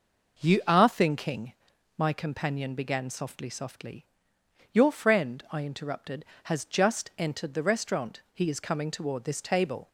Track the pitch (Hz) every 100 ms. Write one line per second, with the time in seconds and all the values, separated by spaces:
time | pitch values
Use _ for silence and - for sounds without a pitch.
0 | _ _ _ _ 156 190 - 175 233 -
1 | 165 147 - 117 120 _ _ _ _ -
2 | 156 147 156 139 151 139 135 131 135 135
3 | 127 - 135 - 131 - 131 - 120 113
4 | _ _ _ _ _ _ _ 208 294 -
5 | 220 214 131 123 - 156 147 135 147 -
6 | - 135 - - - 160 - - 196 226
7 | - - 160 143 160 143 156 220 - 175
8 | 117 - _ - 175 143 - 156 151 -
9 | 151 131 135 143 - 185 175 113 -